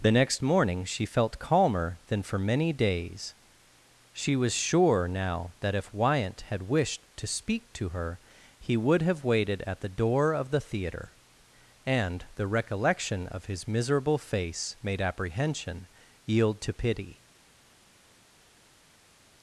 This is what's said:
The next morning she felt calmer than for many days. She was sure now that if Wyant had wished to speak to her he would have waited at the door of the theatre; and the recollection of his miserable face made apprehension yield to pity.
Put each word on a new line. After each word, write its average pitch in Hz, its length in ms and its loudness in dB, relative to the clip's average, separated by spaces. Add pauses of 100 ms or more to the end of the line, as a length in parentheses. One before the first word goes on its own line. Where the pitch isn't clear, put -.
The 110 100 4
next 127 320 2
morning 127 440 2
she - 180 -4
felt - 360 0
calmer 98 680 2
than 104 140 0
for - 160 -4
many 127 340 0
days. 95 640 -2 (800)
She - 200 0
was 123 200 2
sure 123 560 4
now 87 500 -2
that 101 160 0
if - 180 -4
Wyant 113 540 0
had 98 140 -6
wished 147 420 0 (140)
to 107 100 -8
speak - 460 -4
to 95 160 -4
her 85 280 -4 (400)
he 120 200 0
would 151 240 4
have 160 240 0
waited 104 400 2
at 95 160 -6
the 104 60 -6
door 120 460 2
of 135 180 -4
the 147 80 2
theatre; 92 520 -6 (720)
and 101 380 0 (120)
the 104 120 -2
recollection 107 800 0
of - 180 -10
his 95 220 -6
miserable 135 500 2
face - 640 -4
made 98 200 -2
apprehension 92 840 -4 (400)
yield 110 360 2
to 104 100 -4
pity. 98 520 -4 (2250)